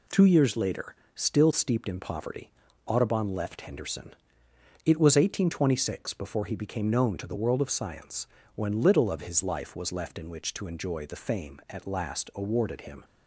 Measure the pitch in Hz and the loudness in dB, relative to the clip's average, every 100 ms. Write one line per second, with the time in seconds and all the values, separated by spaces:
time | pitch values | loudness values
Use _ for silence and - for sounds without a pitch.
0 | _ - 196 170 135 117 95 87 - - | _ 6 8 8 6 2 -2 -2 -8 -16
1 | _ - - 143 156 - - 113 - 92 | _ -6 0 4 4 4 0 -2 -2 -8
2 | - 80 - - - _ _ _ - 113 | -6 -6 -6 -10 -14 _ _ _ -2 2
3 | 113 113 101 95 87 - - 69 71 - | 2 0 -2 -4 -6 -8 -14 -12 -10 -12
4 | - - _ _ _ _ _ _ - 156 | -12 -20 _ _ _ _ _ _ 0 6
5 | 151 143 165 - 180 - 135 127 - - | 6 6 4 2 0 2 2 2 0 -6
6 | - - 98 110 98 101 107 113 107 120 | -10 -10 -4 -4 -2 -4 -4 -2 0 2
7 | 123 90 82 98 117 127 143 - 92 76 | 2 0 -6 -4 0 0 0 -4 -6 -10
8 | - - - _ _ - 104 107 147 185 | -12 -12 -12 _ _ -6 -2 2 4 4
9 | 110 78 98 85 92 78 - 85 90 90 | 2 -2 -4 -4 -2 -4 -6 -8 -6 -6
10 | 82 - 82 80 - - 95 85 92 82 | -6 -10 -10 -8 -8 -8 -8 -6 -6 -6
11 | 73 - - 107 73 71 - 95 98 95 | -6 -10 -4 -4 -6 -16 -14 -12 -6 -4
12 | 80 71 - - 101 117 107 69 - 67 | -4 -8 -10 -8 -2 -2 -2 -6 -12 -16
13 | - _ | -20 _